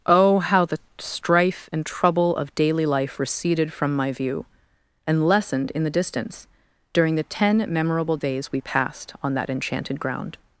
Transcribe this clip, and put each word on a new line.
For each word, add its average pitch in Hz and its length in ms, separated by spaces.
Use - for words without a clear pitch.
Oh, 190 320
how 180 260
the 160 140
strife - 720
and 160 140
trouble 175 500
of 143 200
daily 156 320
life 139 320
receded 160 520
from 143 240
my 135 160
view, 127 360
and 156 220
lessened 170 440
in 160 120
the 156 80
distance, - 560
during 160 240
the 156 140
ten 208 420
memorable 165 460
days 135 340
we 135 100
passed - 600
on 139 140
that 131 160
Enchanted 131 480
Ground! - 400